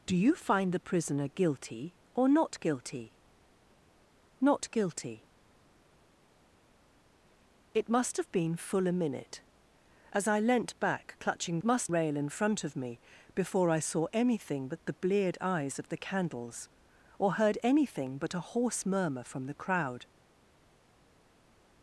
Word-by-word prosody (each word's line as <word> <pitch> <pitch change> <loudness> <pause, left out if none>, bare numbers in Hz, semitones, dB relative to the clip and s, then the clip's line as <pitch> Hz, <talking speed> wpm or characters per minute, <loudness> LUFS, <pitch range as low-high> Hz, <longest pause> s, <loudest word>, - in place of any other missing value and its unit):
"Do 185 - +1
you 240 - +6
find 195 - +2
the 180 - +1
prisoner 150 -7 -1
guilty 150 -1 -2 0.2
or 255 +1 +5
not 310 +3 +5
guilty?" 130 - -4 1.2
"Not 280 +1 +4
guilty." 155 - -3 2.5
It 220 -1 +1
must 245 - +2
have 365 - -2
been 165 -4 0
full 190 +2 0
a - - +2
minute, 165 -7 -3 0.7
as 205 +1 +1
I 210 0 +4
leant 240 +2 +2
back - - -1
clutching 170 -3 -2
must 245 -5 +2
rail 165 -3 +1
in 145 0 -2
front 210 +3 0
of 155 -2 -6
me, 125 -3 -7 0.4
before 185 -2 +2
I 160 -1 +3
saw 160 +2 0
anything 220 - 0
but 165 +3 -9
the - - -5
bleared 185 -1 +2
eyes 155 -8 -1
of 150 - -9
the 165 - -6
candles, 140 -12 -4 0.5
or 200 0 +3
heard 215 -1 +3
anything 235 - +2
but 165 +4 -4
a 175 +6 -7
hoarse 240 -2 +1
murmur 185 -10 0
from 130 +1 -9
the 145 +1 -8
crowd. 160 -11 -2
180 Hz, 135 wpm, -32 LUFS, 145-210 Hz, 2.5 s, you